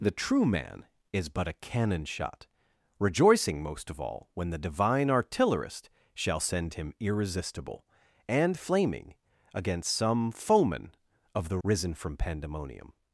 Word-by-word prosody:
"The - - +3
true 270 -1 +3
man 85 - -2 0.3
is 95 -6 -1
but 90 +4 -3
a 80 - -5
cannon 95 -3 -2
shot, - - -7 0.5
rejoicing 100 - +6
most 75 0 -8
of - - -14
all - - -8
when 90 -1 -4
the 85 - -4
Divine 100 - +2
Artillerist 215 - +1 0.2
shall - - -1
send 85 -3 -1
him 75 -4 -9
irresistible 100 -4 -3 0.4
and 160 +9 +3
flaming 185 +3 0 0.4
against 85 -2 -1
some 115 +1 +2
foeman 215 - +3 0.4
of 80 - -3
the 95 - -2
risen 95 -5 +1
from 75 - -8
Pandemonium. 75 -4 -8
95 Hz, 135 wpm, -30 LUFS, 80-120 Hz, 0.5 s, rejoicing